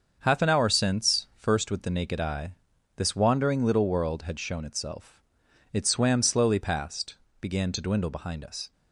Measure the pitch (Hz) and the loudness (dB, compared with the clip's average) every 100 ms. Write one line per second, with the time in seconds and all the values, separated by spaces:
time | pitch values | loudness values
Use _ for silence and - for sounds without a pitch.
0 | _ _ 131 143 160 156 113 - 101 98 | _ _ 0 2 4 4 4 2 2 2
1 | - - - _ - 110 - 98 - 90 | 0 0 -4 _ 0 2 2 -4 -2 -2
2 | 85 82 80 73 82 - _ _ _ - | -2 -2 -2 -4 -8 -12 _ _ _ -4
3 | 92 98 107 135 139 139 117 110 104 90 | -4 2 4 4 2 2 2 4 4 2
4 | 82 80 87 80 - 85 73 - 78 78 | 0 -2 -6 -8 -6 -6 -6 -8 -8 -12
5 | - _ _ _ _ _ _ 104 - - | -16 _ _ _ _ _ _ -4 -2 0
6 | 123 123 120 120 117 104 - 80 73 - | 2 2 2 4 4 2 0 -4 -4 -10
7 | - - _ _ 98 95 92 90 90 104 | -12 -14 _ _ -4 -2 -2 -2 -2 0
8 | 85 76 92 80 - - - _ _ | -2 -6 -8 -8 -10 -12 -14 _ _